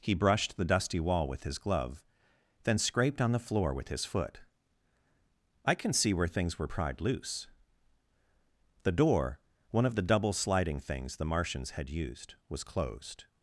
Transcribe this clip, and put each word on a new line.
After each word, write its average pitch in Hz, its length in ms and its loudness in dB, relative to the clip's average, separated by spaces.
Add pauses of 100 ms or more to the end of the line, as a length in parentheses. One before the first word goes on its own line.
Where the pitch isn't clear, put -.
He 104 140 2
brushed 101 420 2
the 95 80 0
dusty 92 340 2
wall 82 280 2
with 65 160 -8
his 71 160 -6
glove, 69 440 -2 (600)
then 110 160 2
scraped 135 420 0
on 120 120 2
the 117 120 -2
floor 98 260 2
with 67 180 -6
his - 140 -4
foot. - 360 -4 (1200)
"I 180 120 2
can - 180 -2
see - 180 2
where 87 160 2
things 87 300 -2
were 78 100 -2
pried 73 360 -4
loose." - 480 -4 (1400)
The 95 80 4
door, 87 480 2 (300)
one 117 140 4
of 120 120 0
the 101 60 2
double 104 300 4
sliding 90 460 0
things 65 380 -6
the 78 80 -4
Martians 80 460 -2
had 69 200 -8
used, 73 460 -8 (120)
was - 140 -8
closed. - 640 -8 (180)